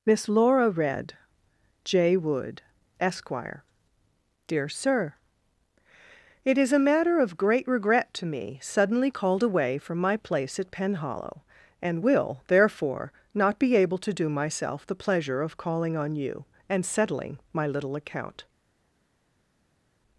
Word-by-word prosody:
Miss 220 -1 +3
Laura 230 +2 +5
read: 155 -7 -2 0.7
J. 180 -1 +4
WOOD, 150 -7 -4 0.4
Esquire. - - -4 0.8
Dear 150 -4 -1
Sir: 215 - 0 1.3
It 265 0 +3
is 275 0 +4
a 290 - +7
matter 320 +4 +4
of 215 - +1
great 225 +6 +2
regret 245 -1 +3
to 185 - -6
me 140 -4 -7
suddenly 230 +6 +2
called 190 -1 0
away 175 - +1
from 170 +3 -7
my 190 +4 +2
place 135 -11 -4
at 190 -1 -5
Penhollow, 180 - -5 0.4
and 170 -1 -2
will, 255 - +2
therefore, 180 -8 +3 0.2
not 205 0 +2
be 255 -3 +4
able 185 -3 +4
to 210 +3 -4
do 170 -3 -1
myself 145 -1 -4
the 195 - -4
pleasure 165 -10 -1
of 155 -2 -5
calling 165 -1 -3
on 150 0 -3
you 145 0 -6 0.2
and 190 -2 0
settling 215 -9 -2
my 155 -2 -2
little 140 0 -4
account. 150 - -10
185 Hz, 135 wpm, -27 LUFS, 150-220 Hz, 1.3 s, a